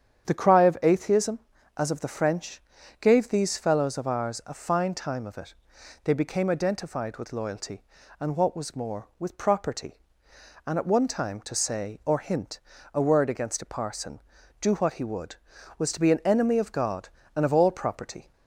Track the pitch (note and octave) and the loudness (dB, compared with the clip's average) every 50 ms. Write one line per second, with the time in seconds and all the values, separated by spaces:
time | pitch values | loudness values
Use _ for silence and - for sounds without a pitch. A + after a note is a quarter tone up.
0 | _ _ _ _ _ - D#3+ - - G3 F#3+ F3+ F3+ F3+ E3+ - - D#3+ F#3 F#3 | _ _ _ _ _ -4 -4 2 6 8 8 8 8 6 4 4 4 4 4 4
1 | - - G3+ G#3+ G#3 - A3 - _ _ _ _ _ _ _ - D3+ D3 D#3+ D3+ | 2 2 2 2 2 -2 -8 -10 _ _ _ _ _ _ _ -4 -2 -2 -2 -4
2 | - C#3 - - E3 D3+ E3 F3 - - - - _ _ _ _ - - _ _ | -6 -10 -2 0 2 2 2 0 -6 -12 -18 -20 _ _ _ _ -20 -20 _ _
3 | - G#3+ A3+ B3 A3+ - - G3+ G3 F#3+ - - - E3+ D#3 D3+ C#3+ C#3 C3+ C#3+ | 4 6 6 6 4 2 0 0 0 0 -2 -2 0 2 2 2 2 -2 -4 -4
4 | B2+ C3 B2 A#2+ A#2 A#2 A2+ - _ - - - - - E3+ F3 F3+ F#3 F3+ - | -4 -4 -2 -2 -2 -4 -6 -10 _ -14 -14 -12 -4 -2 0 0 0 -2 -4 -6
5 | - D3+ C3 B2+ A2+ G#2 - G2 - - - _ _ _ _ - - - - _ | -6 -6 -6 -6 -8 -10 -12 -12 -16 -16 -20 _ _ _ _ -20 -20 -20 -20 _
6 | _ - D3 C3+ D3+ - - F#3+ F#3 F#3+ F3 D3 F3+ F#3 G3+ - - D#3+ - C#3 | _ 0 0 0 0 -2 -2 -2 0 0 0 0 0 -2 -2 -4 -8 -8 -6 -6
7 | A2+ A2 - - A#2+ - B2+ A#2 A2 G#2+ G2+ G2+ - - G2+ - _ _ _ _ | -6 -6 -8 -10 -12 -8 -6 -6 -6 -6 -6 -8 -10 -12 -12 -14 _ _ _ _
8 | - _ - _ C#3+ D3+ D3 D#3 F3+ F3+ - E3+ D3 - - B2+ A#2+ A2+ G#2 G#2 | -20 _ -14 _ -6 -4 0 0 0 0 0 -6 -12 -10 -8 -8 -8 -6 -8 -10
9 | - _ _ _ E3 F3+ - - - G#3 G3+ G3 - - A#2+ - - E2+ _ _ | -12 _ _ _ -10 -10 -10 -4 0 0 0 0 -2 -6 -6 -6 -12 -14 _ _
10 | _ _ _ _ _ _ - - - - - - _ C#3 C#3+ E3+ - F3 G3+ A#3+ | _ _ _ _ _ _ -20 -20 -20 -20 -20 -12 _ -4 -4 -4 0 2 2 2
11 | C4 B3+ - - C#3 G#2 G2 G#2+ - - A#2 - - - A#2 G#2+ G2+ G#2 A2 - | 2 0 -2 -4 -6 -6 -6 -10 -12 -8 -4 -4 -4 -2 -4 -6 -6 -8 -10 -6
12 | _ D3 D3+ D3 - - F#3+ C#3 G2 - - - _ _ - - - - - D3 | _ -2 -2 -2 0 -4 -4 -4 -4 -8 -14 -18 _ _ -20 -20 -20 -6 -2 0
13 | C#3 C#3+ D#3 D3+ C#3 B2+ B2 - A#2+ A2+ - - - _ - - A2+ G#2+ - - | 2 4 4 4 4 0 -2 -4 -6 -6 -6 -10 -10 _ -8 -6 -6 -6 -6 -10
14 | - - C#2+ - _ _ _ - _ _ _ _ - G#3 G#3 - F#3 D#3+ - - | -12 -12 -14 -16 _ _ _ -20 _ _ _ _ 0 0 2 2 0 -2 0 -4
15 | C3 A2 G#2+ F#2+ E2 - - _ _ _ - - - - - _ D#3 D3+ - - | -6 -6 -6 -8 -8 -10 -16 _ _ _ -20 -20 -20 -20 -6 _ -4 -4 0 2
16 | E3 D#3+ D#3+ D#3+ - F#3+ G#3+ A#3 A#3 A#3 A#3 A3+ G#3+ - - D3 B2 A2 G2 F#2 | 4 4 4 4 4 2 2 4 4 2 2 0 0 -2 -2 -2 -2 -2 -4 -6
17 | - - _ _ _ _ _ D3+ D3+ C#3 C#3+ D#3 F3 F#3 F#3 - - A#2+ - - | -10 -16 _ _ _ _ _ 0 0 4 6 6 4 4 2 0 -4 -4 -4 -4
18 | G#2 - - A#2 - _ _ _ _ | -14 -14 -14 -18 -18 _ _ _ _